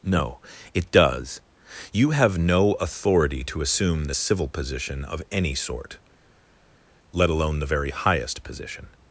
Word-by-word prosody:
"No, 85 -10 -1 0.3
it 90 0 -3
does. 65 -5 +4 0.5
You 130 +8 +3
have 115 - +4
no 90 +4 +4
authority 70 -5 0
to 80 +2 -6
assume 80 +1 +1
the 70 -1 -3
civil - - 0
position 70 0 -6
of 70 - -8
any 90 -8 -1
sort, - - -6 1.2
let 90 0 +3
alone 80 -1 -1
the 75 - -3
very 70 0 -2
highest - - -1
position...." - - -12
80 Hz, 140 wpm, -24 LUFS, 70-90 Hz, 1.2 s, does